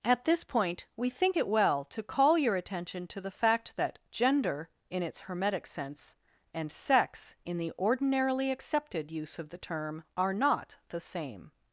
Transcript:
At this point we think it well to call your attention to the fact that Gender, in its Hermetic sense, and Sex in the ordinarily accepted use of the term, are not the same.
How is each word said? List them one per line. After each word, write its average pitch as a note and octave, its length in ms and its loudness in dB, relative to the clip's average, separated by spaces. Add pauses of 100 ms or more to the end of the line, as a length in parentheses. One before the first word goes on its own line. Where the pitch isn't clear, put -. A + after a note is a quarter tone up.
At B3 220 2
this E4 180 2
point F3+ 520 0
we B3 140 -2
think F#4 280 0
it D#4+ 120 2
well F#3 380 4
to - 180 -8
call D4 360 4
your B3 160 2
attention F3+ 540 -4
to G3 120 -8
the F#3+ 100 -6
fact A3+ 440 0
that - 240 -2 (120)
Gender, A3 580 2 (200)
in F3+ 140 -2
its D#3 180 -6
Hermetic F#3+ 460 -2
sense, - 480 -10 (380)
and D#3 180 -4
Sex - 640 2 (100)
in F3 120 -4
the E3 200 -2
ordinarily C4 720 2
accepted C4 600 -2
use D#3 280 -6
of D3+ 100 -8
the E3+ 80 -12
term, D#3 480 -6 (100)
are F#3+ 180 0
not A3 440 0 (120)
the - 120 -4
same. C3+ 500 -8 (220)